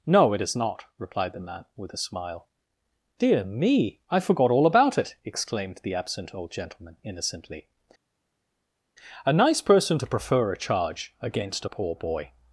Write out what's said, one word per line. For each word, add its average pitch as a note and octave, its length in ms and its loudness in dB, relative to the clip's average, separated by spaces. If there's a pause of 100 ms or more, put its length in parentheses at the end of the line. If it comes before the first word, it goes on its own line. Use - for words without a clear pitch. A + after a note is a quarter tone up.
"No, D#3 260 6
it G2+ 80 0
is F#2+ 140 -4
not," A2+ 300 -4 (120)
replied F#2+ 340 -4
the - 80 -14
man, F2 260 -12 (120)
with F#2+ 160 -12
a - 140 -8
smile. F2 400 -10 (720)
"Dear G#3 240 2
me, B2 560 0 (100)
I F3+ 100 2
forgot C#3 300 2
all C3 160 4
about A#3+ 320 4
it!" - 260 -4
exclaimed G2 600 -6
the G2 100 -4
absent F2+ 400 -6
old F2 160 -10
gentleman, E2+ 540 -12
innocently. E2+ 640 -10 (1600)
"A C#3+ 80 4
nice C4 280 4
person F#3 360 4
to G#2+ 80 -2
prefer A#2 460 0
a F2+ 60 -4
charge F2 640 -4
against G#2+ 460 -6
a - 40 -8
poor F2 280 -4
boy!" D#2+ 380 -6 (200)